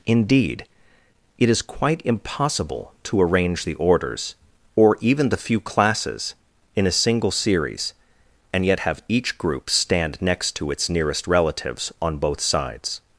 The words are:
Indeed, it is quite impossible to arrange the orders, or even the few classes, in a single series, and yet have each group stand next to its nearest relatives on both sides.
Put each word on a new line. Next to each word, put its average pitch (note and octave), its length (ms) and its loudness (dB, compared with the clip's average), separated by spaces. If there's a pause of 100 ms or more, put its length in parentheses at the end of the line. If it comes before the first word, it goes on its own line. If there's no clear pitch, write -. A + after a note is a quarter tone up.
Indeed, A#2 600 2 (720)
it A#2 120 4
is A2+ 120 2
quite - 440 -4
impossible G#2 880 -4 (100)
to - 180 0
arrange F2 440 2
the E2 100 -4
orders, D#2 600 0 (400)
or G#2+ 260 6
even C3+ 280 2
the F#2+ 80 0
few A2+ 220 -2
classes, - 760 -2 (400)
in G2+ 120 2
a F2+ 40 2
single A2+ 400 0
series, D2+ 640 -2 (600)
and F#2 120 0
yet F#2+ 160 2
have - 280 -4
each A#2+ 300 -2
group D2 320 -4
stand E2 500 -2
next - 360 -2
to D2+ 140 -6
its - 200 -4
nearest D#2+ 380 -2
relatives D#2+ 640 0 (100)
on D#2+ 160 -2
both D2 220 -2
sides. C2 600 -4 (180)